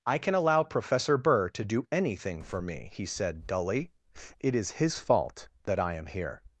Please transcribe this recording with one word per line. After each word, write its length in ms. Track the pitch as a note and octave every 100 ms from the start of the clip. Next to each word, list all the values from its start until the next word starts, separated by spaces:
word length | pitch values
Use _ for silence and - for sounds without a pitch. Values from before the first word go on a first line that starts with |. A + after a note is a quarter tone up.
"I 120 | - D3+
can 160 | -
allow 280 | F#3+ D#3+ D#3
Professor 540 | D#3 B2+ - C3 - C#3+
Burr 320 | D#3 A#2+ F2+
to 140 | -
do 200 | G#2+ A2+ -
anything 520 | E3 F3+ F#2 G2+ E2
for 180 | - F#2+
me," 280 | F2 D#2 -
he 120 | -
said 400 | F#2+ - F#2 D#2+ -
dully. 440 | F#2 F2+ A#2+ F3 _ _ - - -
"It 160 | C3+
is 160 | A#2+ G2+
his 280 | - D#3+ -
fault 480 | - A2+ B1+ - - _
that 160 | - F#2+
I 140 | F2
am 120 | E2 E2
here." 340 | F#2+ D#2+ - - _